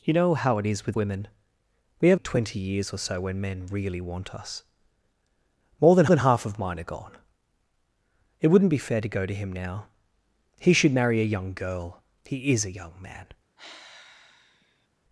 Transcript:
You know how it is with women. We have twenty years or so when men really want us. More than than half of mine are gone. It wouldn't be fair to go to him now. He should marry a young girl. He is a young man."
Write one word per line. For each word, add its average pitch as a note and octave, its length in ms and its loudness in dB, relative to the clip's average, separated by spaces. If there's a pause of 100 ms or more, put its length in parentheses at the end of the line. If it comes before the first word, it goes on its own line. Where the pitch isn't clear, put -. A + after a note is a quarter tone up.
You D#3+ 100 0
know F3 200 4
how B2 240 0
it G#2 80 -4
is G#2 220 -2
with G#2+ 100 -4
women. G2+ 320 -4 (720)
We E3 80 6
have F#3 120 4
twenty A#2 460 -4
years G2 340 -4
or F#2+ 40 -8
so F#2+ 220 -6
when F#2+ 200 -6
men F#2+ 260 -8
really F#2+ 340 -6
want F2+ 320 -8
us. - 300 -14 (1200)
More E3+ 140 8
than F3 120 6
than F3 100 6
half B2 280 2
of G#2 120 -8
mine F2+ 220 -6
are E2+ 100 -12
gone. - 300 -14 (1200)
It D#3+ 80 2
wouldn't F#3 220 8
be D3 80 2
fair A2+ 240 -2
to G#2+ 60 -6
go G2 180 -2
to G2+ 80 -6
him G2 180 -8
now. F#2 360 -8 (680)
He F3+ 140 4
should D3+ 220 4
marry A#2+ 260 2
a A2 100 0
young F#2+ 220 -4
girl. F2+ 500 -8 (220)
He C3+ 280 -2
is G#2+ 120 2
a F#2 80 -8
young F2 300 -16
man." - 320 -18 (1800)